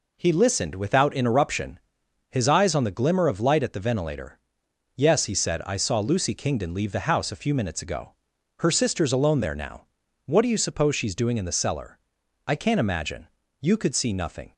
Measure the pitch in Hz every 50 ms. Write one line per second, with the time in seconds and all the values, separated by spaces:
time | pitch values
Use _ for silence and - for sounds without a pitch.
0 | _ _ _ _ - 175 160 165 233 254 - - 95 76 69 95 101 98 - 135
1 | 139 147 - 143 123 120 113 135 147 - - - - 67 - - _ _ _ _
2 | _ _ _ _ _ _ - 131 117 127 151 180 202 196 151 151 127 104 87 -
3 | 120 151 185 185 175 147 104 87 113 131 151 160 135 107 - 104 92 120 120 104
4 | 85 78 73 67 65 62 - _ _ _ _ _ _ _ _ _ _ _ _ -
5 | 131 156 156 131 - - 101 - - - 85 82 - - 98 95 - - 123 110
6 | 101 117 165 190 - - - - - 143 147 110 95 82 85 98 104 104 92 101
7 | - - 165 120 87 - 101 - - 143 147 135 107 82 - - - - 80 62
8 | 57 - _ _ _ _ _ _ _ _ _ - - 170 - - - - - -
9 | 165 127 131 127 143 151 156 135 98 80 73 73 73 64 55 - _ _ _ _
10 | _ _ _ _ _ - 139 208 226 247 226 185 - 151 - - 151 147 139 -
11 | - 107 87 - 120 117 120 110 92 87 - - - 104 85 71 60 - - _
12 | _ _ _ _ _ _ _ _ _ - 151 - - 220 233 190 123 98 90 82
13 | 76 - 65 - - _ _ _ _ _ _ _ - 160 214 220 - 123 - -
14 | - 120 98 92 85 76 - 67 - - _